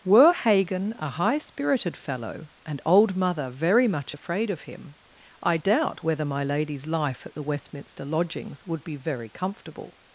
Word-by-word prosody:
Were 240 - +9
Hagan 200 - +2
a 155 - -4
high 170 - +1
spirited 275 - -1
fellow, 130 +2 -7 0.2
and 150 -3 -6
old 195 +3 +6
mother 180 -8 0
very 180 - +4
much 145 - -3
afraid 190 +9 -2
of 165 - -6
him, 145 - -13 0.5
I 170 -1 +3
doubt 210 - +1
whether 155 -2 0
my 140 0 -2
lady's 145 0 -2
life 155 -5 -2
at - - -12
the 150 - -6
Westminster 145 -1 -6
lodgings 160 0 -3
would 165 -5 -4
be 155 -3 -6
very 130 -6 -5
comfortable. 190 - -7
160 Hz, 165 wpm, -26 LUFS, 145-195 Hz, 0.5 s, Were